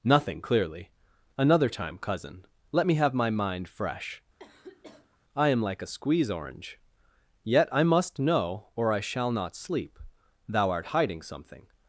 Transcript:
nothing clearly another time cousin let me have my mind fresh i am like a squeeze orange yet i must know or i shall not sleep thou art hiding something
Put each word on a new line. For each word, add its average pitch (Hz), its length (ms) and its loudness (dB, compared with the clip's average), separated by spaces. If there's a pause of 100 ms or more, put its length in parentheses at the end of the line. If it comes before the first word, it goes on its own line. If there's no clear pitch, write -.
nothing 107 380 4
clearly 90 520 0 (460)
another 143 320 6
time 85 300 -6
cousin 90 460 -8 (280)
let 170 140 2
me 175 100 4
have 147 180 2
my 120 180 0
mind 95 380 -2
fresh - 540 -6 (1120)
i 147 140 4
am 120 120 4
like 98 200 -2
a 92 40 -6
squeeze 143 440 0
orange 76 500 -8 (640)
yet 127 280 4
i 139 120 2
must 170 360 2
know 110 560 0
or 113 160 2
i 104 80 0
shall 123 320 -4
not 95 240 -4
sleep 127 420 -6 (500)
thou 104 220 2
art 85 180 -4
hiding 107 340 0
something - 480 -16 (180)